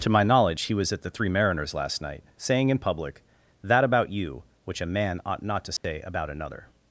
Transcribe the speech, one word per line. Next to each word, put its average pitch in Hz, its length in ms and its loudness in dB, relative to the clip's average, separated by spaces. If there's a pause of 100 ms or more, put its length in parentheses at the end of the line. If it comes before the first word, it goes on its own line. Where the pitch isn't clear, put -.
To - 80 0
my 107 140 6
knowledge 104 400 4
he - 100 -2
was 98 180 0
at 101 120 -6
the 92 80 -6
Three 104 180 -2
Mariners 90 460 2
last 71 260 -4
night, 73 220 -10 (120)
saying 131 340 0
in 135 100 2
public 80 440 -4 (400)
that 120 200 4
about 120 260 2
you 87 320 -4 (240)
which - 160 -6
a 85 60 -4
man 92 400 -2
ought 98 160 -4
not 101 220 -4
to - 60 -8
say 78 300 -6
about 85 300 -6
another." 71 400 -10 (200)